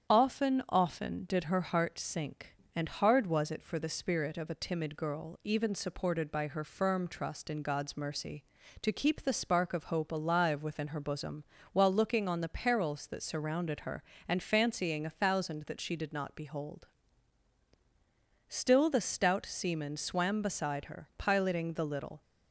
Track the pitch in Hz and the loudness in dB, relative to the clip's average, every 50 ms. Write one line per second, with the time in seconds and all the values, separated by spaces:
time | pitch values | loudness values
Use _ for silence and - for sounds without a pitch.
0 | _ _ 214 220 262 262 - - 277 269 262 262 - - - 185 180 156 - - | _ _ 6 6 8 6 2 0 2 2 2 0 0 4 4 4 4 4 0 -6
1 | - - 170 180 185 - 196 180 165 147 185 185 170 - - 170 170 - - - | -6 -4 -4 -6 -4 0 0 0 2 2 0 0 0 2 2 2 2 2 -2 -8
2 | - - - 170 151 135 - _ - - - _ _ _ _ 170 160 156 - - | -8 -4 -4 -4 -4 -4 -8 _ -18 -20 -20 _ _ _ _ -4 -4 -2 0 4
3 | 202 208 247 269 220 175 160 151 151 151 156 - - - - 160 160 160 - - | 6 6 6 6 4 4 2 0 2 0 -4 -8 -6 -4 -4 -4 -2 -4 -6 -4
4 | - - 175 165 147 151 156 170 160 - 160 _ - - 185 170 156 151 151 - | -2 0 0 0 0 -2 -4 -6 -6 -6 -6 _ -4 -4 -2 -2 -2 -4 -4 -4
5 | 160 151 143 156 160 160 170 - _ 202 214 220 226 214 202 - - 185 - - | -4 -4 -4 -6 -8 -12 -14 -10 _ 0 0 2 2 0 -2 -2 -4 -6 -4 -2
6 | - 180 170 165 160 151 - 151 151 147 135 156 151 - - - 190 190 190 185 | -2 0 0 0 -2 -2 -2 -2 -2 -2 -4 -6 -6 -6 -2 0 2 2 2 0
7 | 180 165 - - 143 143 151 - - - 156 151 143 151 143 143 143 143 - 147 | -2 -4 -4 -6 -6 -6 -6 -8 -8 -6 -6 -4 -2 -2 -2 -2 -2 -4 -6 -4
8 | 147 143 143 - - 151 147 147 _ _ _ _ - - - - - 220 214 - | -4 -4 -4 -6 -8 -8 -10 -10 _ _ _ _ -20 -20 -14 -2 -2 -2 0 2
9 | - 294 302 - - 277 247 - - _ 180 175 180 - - 160 - - 165 160 | 2 2 2 2 0 -2 -2 -2 0 _ 2 2 4 2 -2 -6 -2 0 -2 -2
10 | 156 - 165 156 156 165 170 175 175 165 151 143 151 151 147 - 147 143 151 151 | 0 -2 -4 -2 0 2 4 4 4 4 2 0 -2 -6 -4 -4 -6 -4 -4 -6
11 | 139 147 143 143 - 151 147 151 - _ - - - - _ 190 196 190 190 208 | -4 -4 -4 -4 -4 -8 -8 -10 -12 _ -20 -20 -20 -2 _ 6 6 6 6 4
12 | 220 214 - 220 202 185 175 170 170 160 - - - 247 240 226 175 151 147 147 | 2 4 2 0 2 0 0 0 -2 -2 -4 -2 2 2 2 4 2 0 -2 -4
13 | - - - - - - - 156 151 156 156 170 175 160 147 - - 139 139 143 | -8 -10 -10 -8 -6 -6 -4 -4 -2 -2 -2 -2 -2 -2 -4 -4 -4 -6 -8 -8
14 | _ - - - - - 175 185 - - - 214 226 240 - - 185 165 156 151 | _ -16 -20 -16 -4 -2 -2 -2 0 2 2 4 4 2 0 -2 -2 -2 -2 -2
15 | 151 160 - _ 202 190 190 190 180 - 156 151 151 - - - - - 175 151 | -4 -6 -2 _ 2 2 2 2 0 -2 -6 -8 -6 -8 -8 -8 -4 -6 -4 -4
16 | 156 147 160 147 143 - _ - 156 139 160 143 147 151 - - - _ _ _ | -4 -4 -4 -6 -6 -6 _ -12 -12 -8 -8 -8 -8 -8 -12 -16 -20 _ _ _
17 | _ _ _ _ _ _ _ _ _ _ _ _ _ _ _ _ _ _ _ _ | _ _ _ _ _ _ _ _ _ _ _ _ _ _ _ _ _ _ _ _
18 | _ _ _ _ _ _ _ _ _ _ - - - - 254 269 302 330 294 233 | _ _ _ _ _ _ _ _ _ _ -10 -4 4 6 6 6 6 4 2 0
19 | - - - - 202 180 185 202 - - - - - 180 165 156 147 143 147 151 | 0 -2 -2 2 2 2 2 2 -4 -8 -8 -4 -4 -2 -2 -2 -4 -4 -6 -6
20 | - - - 180 175 185 208 214 208 202 - - 156 147 143 143 - - - - | -8 -4 0 0 0 2 0 0 -2 -2 -2 -2 -2 -2 -2 -4 -6 -10 -14 -14
21 | 156 _ _ - - 208 196 196 190 185 175 170 165 165 160 165 160 147 147 139 | -14 _ _ -2 2 2 4 4 4 2 0 0 -2 -2 -2 -2 -2 -2 -2 -4
22 | 143 - - 147 _ _ _ _ _ _ | -6 -8 -12 -16 _ _ _ _ _ _